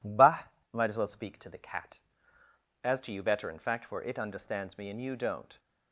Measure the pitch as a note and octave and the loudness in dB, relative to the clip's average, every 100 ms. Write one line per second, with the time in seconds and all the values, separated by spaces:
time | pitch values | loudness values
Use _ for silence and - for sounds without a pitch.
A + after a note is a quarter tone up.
0 | G#2 G#2+ D#3+ D#3+ - _ _ A#2 A2+ A2 | -6 8 8 8 -10 _ _ 0 0 0
1 | G#2 - G2+ - G2 - - F2+ - - | -4 -4 -10 -10 -16 -16 -10 -10 -10 -20
2 | _ _ _ _ - _ _ _ B2+ C3 | _ _ _ _ -20 _ _ _ -2 0
3 | - G2 F#2+ G#2 F#2+ D#2+ - A#2 - G2 | -2 -2 2 2 0 -6 -4 -4 -4 -6
4 | - B2 G#2+ G2 - G2+ F#2+ - G2+ G#2+ | -4 -4 -6 -8 -6 -6 -6 -8 -10 -6
5 | C3 B2 A#2+ D#2+ - - _ _ _ | -6 -2 -2 -4 -10 -20 _ _ _